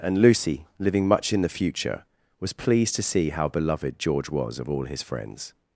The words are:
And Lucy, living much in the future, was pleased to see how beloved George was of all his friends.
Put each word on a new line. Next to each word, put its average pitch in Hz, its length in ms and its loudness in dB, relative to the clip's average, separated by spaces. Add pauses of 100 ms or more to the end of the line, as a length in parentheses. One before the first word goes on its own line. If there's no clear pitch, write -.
And 92 140 0
Lucy, 98 480 4 (140)
living 98 280 0
much - 240 2
in 101 100 0
the 87 80 0
future, - 560 -4 (340)
was 92 140 -6
pleased 117 420 2
to 110 80 -4
see 85 260 0
how 76 180 -2
beloved 78 520 -2
George 71 320 -2
was 60 260 -4
of 62 100 -8
all 67 180 -4
his 67 180 -8
friends. 52 500 -10 (220)